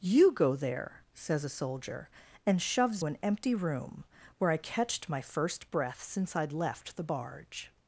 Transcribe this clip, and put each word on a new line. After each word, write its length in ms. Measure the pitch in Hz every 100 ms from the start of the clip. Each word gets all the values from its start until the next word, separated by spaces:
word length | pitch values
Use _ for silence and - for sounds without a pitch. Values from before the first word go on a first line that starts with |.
'"You 280 | 185 247 370
go 240 | - 143
there," 480 | 139 139 127 - - -
says 300 | - - 156
a 60 | 143
soldier, 600 | - 135 131 - 127 - - - -
and 160 | - 185
shoves 460 | - - 247 208
an 140 | 156 147
empty 320 | 202 208 262
room, 520 | 226 175 139 - - - - - _
where 120 | 185
I 60 | 160
catched 540 | - - 240 - -
my 100 | 139
first 500 | - 156 165 - -
breath 320 | 165 127 -
since 320 | - - 185
I'd 200 | 175 151
left 420 | 151 165 - - -
the 80 |
barge. 640 | 160 143 123 139 165 - - _